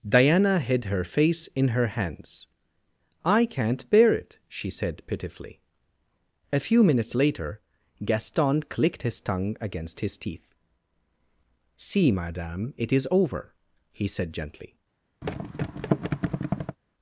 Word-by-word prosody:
Diana 165 - +6
hid 130 -7 0
her 95 -2 -1
face 160 - +2
in 135 0 +3
her 120 0 +1
hands. 100 -7 -4 0.8
"I 210 +7 +5
can't 130 - -3
bear 225 +2 +8
it," - - -4
she - - -6
said - - -3
pitifully. - - -9 0.9
A 140 - +2
few 225 +12 +4
minutes 125 - +3
later 135 -5 0 0.5
Gaston 135 +7 +2
clicked 160 +2 -1
his 120 - +1
tongue 100 +2 -3
against 85 -7 -8
his - - 0
teeth. - - -10 1.2
"See, 175 - +5
Madame. 90 - -5
It 115 +3 -2
is 135 -1 +3
over," 185 - +1 0.4
he 100 +1 -4
said 90 -4 0
gently. 80 -2 -11
125 Hz, 115 wpm, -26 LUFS, 100-155 Hz, 1.2 s, bear